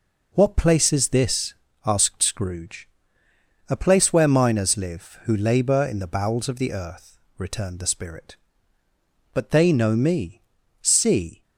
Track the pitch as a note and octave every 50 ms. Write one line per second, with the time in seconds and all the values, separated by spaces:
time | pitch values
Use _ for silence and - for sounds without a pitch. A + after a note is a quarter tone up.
0 | _ _ _ _ _ _ _ - G3+ G3+ - - - E3 E3 D#3 - - D#3 C#3+
1 | - - - B2+ C3 - - - - - - _ _ _ _ _ _ A2 G#2+ G2+
2 | - - _ _ - - - - G2+ F2+ F2+ E2+ E2 - - - - _ _ _
3 | _ _ _ _ _ _ _ _ _ _ _ _ _ - C#3 - - F#3 F#3+ G3
4 | - - - E3 D#3+ D3 C3+ C3 B2+ A#2+ A2+ G#2 F#2+ - - G#2 F#2+ F2+ E2+ D#2+
5 | - - - - - - A2+ G2 G2+ A2+ A#2+ B2+ B2 C3 C3+ C3+ C#3+ - - G2
6 | F#2+ F2 - G2 G2+ G#2+ A2+ B2 - - B2+ B2 C3 B2 - G2 F2+ E2 E2 -
7 | - - _ _ _ _ _ - F#2+ - - - G#2 F#2 F2+ F2 F2+ - - _
8 | F#2 F2 D#2+ - _ - - _ _ _ _ _ _ _ _ _ _ _ _ _
9 | _ _ _ _ _ _ _ C#3 A#2+ _ - D3+ E3+ F3+ D#3+ A#2+ A2+ A2 A2 A2+
10 | B2+ D#3+ F3+ D#3 F#2+ E2 - _ _ _ _ _ _ _ _ _ - - - -
11 | - A#3 F#3 G#2+ E2+ D#2+ D2 _ _ _ _